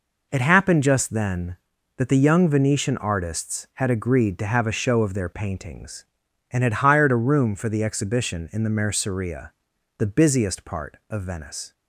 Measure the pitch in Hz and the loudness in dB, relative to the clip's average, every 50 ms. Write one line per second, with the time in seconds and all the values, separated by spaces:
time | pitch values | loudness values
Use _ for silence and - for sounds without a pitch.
0 | _ _ _ _ _ _ 143 135 123 151 180 196 190 - 175 156 127 143 135 123 | _ _ _ _ _ _ -4 -2 2 4 4 4 4 4 2 4 4 4 2 2
1 | - - 104 110 107 98 92 87 87 90 90 _ _ _ _ _ _ _ _ - | 0 -2 -2 -2 -2 0 -2 -4 -4 -6 -10 _ _ _ _ _ _ _ _ -6
2 | 131 - 143 135 135 151 160 175 185 160 143 139 135 139 143 131 - 147 127 98 | 0 2 4 4 6 6 6 4 4 4 4 4 4 4 2 0 0 -2 -4 -2
3 | - 104 104 98 87 85 80 - - - - - - _ _ - 131 127 123 107 | -2 -2 -2 -2 -2 -4 -6 -8 -8 -8 -10 -12 -12 _ _ -4 -2 0 0 0
4 | - 117 131 131 117 101 87 - 110 101 120 123 110 110 98 - - 127 120 113 | 0 2 2 4 4 2 0 -4 -4 0 0 0 0 0 -4 -2 0 2 2 2
5 | 110 101 92 104 90 85 _ - 107 101 95 90 - 80 67 58 - - - - | 2 0 -2 -4 -6 -6 _ -6 -6 -6 -6 -8 -10 -14 -14 -14 -16 -16 -18 -20
6 | _ _ _ _ _ _ _ _ _ _ - 127 127 123 107 - 135 139 147 151 | _ _ _ _ _ _ _ _ _ _ -2 0 0 0 0 2 4 4 6 6
7 | 151 139 123 117 113 131 147 147 127 110 101 - - 113 104 107 107 107 - - | 4 4 2 2 2 2 2 2 2 0 -2 -2 -4 -4 -2 -2 -2 -2 -4 -6
8 | 113 98 117 123 117 - 95 85 82 78 - 107 110 110 110 107 104 104 98 - | -6 -2 -2 -2 -2 -4 -6 -8 -8 -6 -4 -4 -2 0 0 0 -2 -2 -2 -4
9 | - 107 92 95 92 87 80 67 62 - _ _ _ _ _ _ _ _ _ - | -4 -4 -4 -4 -6 -6 -8 -10 -14 -18 _ _ _ _ _ _ _ _ _ -4
10 | 113 101 - - 160 151 131 131 110 92 - - _ - 95 80 73 - - _ | -4 0 4 4 4 4 4 2 0 0 -2 -8 _ -10 -8 -8 -8 -10 -16 _
11 | _ _ 113 104 92 92 90 80 71 69 - - - - _ _ _ | _ _ -8 -8 -6 -6 -8 -10 -10 -12 -14 -14 -14 -16 _ _ _